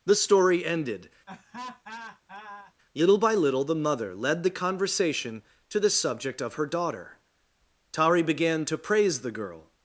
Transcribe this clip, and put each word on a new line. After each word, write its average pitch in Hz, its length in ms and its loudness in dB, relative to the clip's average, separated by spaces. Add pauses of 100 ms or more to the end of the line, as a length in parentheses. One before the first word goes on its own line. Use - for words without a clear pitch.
The 196 100 6
story 185 500 4
ended, 131 440 -4 (1800)
little 185 240 4
by 220 160 2
little 139 300 2
the 151 100 -2
mother 139 400 -2
led 143 300 -2
the 185 60 2
conversation 180 920 -4 (280)
to 208 100 -2
the 202 100 2
subject 131 520 -4
of 117 120 -6
her 151 120 -4
daughter. 147 520 -6 (760)
Tari 165 300 4
began 160 440 0
to 160 100 -2
praise 190 460 2
the 120 100 -6
girl. 90 380 -10 (140)